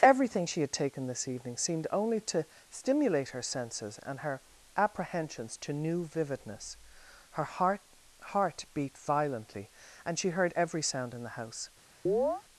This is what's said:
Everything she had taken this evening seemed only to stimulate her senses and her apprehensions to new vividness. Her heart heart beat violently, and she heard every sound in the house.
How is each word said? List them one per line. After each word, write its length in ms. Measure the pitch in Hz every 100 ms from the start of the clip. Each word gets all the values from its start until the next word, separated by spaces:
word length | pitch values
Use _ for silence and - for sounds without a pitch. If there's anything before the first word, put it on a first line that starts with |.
Everything 460 | 262 262 254 202 170
she 160 | -
had 100 | 143
taken 360 | - 143 143 127
this 200 | 120 -
evening 300 | 123 123 120
seemed 280 | - 160 156
only 320 | 190 220 226
to 240 | - 170 156 - -
stimulate 600 | - - 285 269 151 131
her 120 | 127
senses 560 | - 135 117 - 104 107
and 180 | - 135
her 220 | 151 135 - - -
apprehensions 840 | - 208 - 165 175 156 - 113 -
to 160 | -
new 320 | 147 156 170 165
vividness. 720 | 165 147 135 113 101 - - - - - - -
Her 120 | -
heart 380 | 147 - 185 202 - - - -
heart 440 | - 202 190 - -
beat 240 | - 139 -
violently, 720 | - 147 147 120 107 101 101 - - -
and 120 | 175 165
she 120 | 190
heard 240 | 170 175
every 280 | 170 170 165
sound 320 | - 135 123
in 80 | 120
the 160 | 117 -
house. 320 | 113 - - - - - 175 214 277 359 -